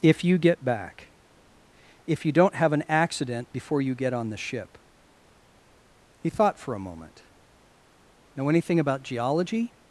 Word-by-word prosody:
"If 160 0 +6
you 180 +1 +5
get 170 -5 +3
back. 120 -5 -5 0.9
If 160 0 -2
you 155 - +2
don't 175 +6 +5
have 160 -2 +3
an 150 0 +1
accident 145 -7 0
before 140 +3 -2
you 130 -1 -2
get 130 0 -2
on 115 -2 -3
the 110 - -8
ship." - - -8 1.4
He 165 - -2
thought 205 +3 +2
for 130 - -7
a 110 - -8
moment. 85 -5 -15 1.1
"Know 135 +2 -2
anything 170 +2 +3
about 135 -3 0
geology?" 160 - -2
145 Hz, 150 wpm, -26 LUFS, 125-170 Hz, 1.4 s, If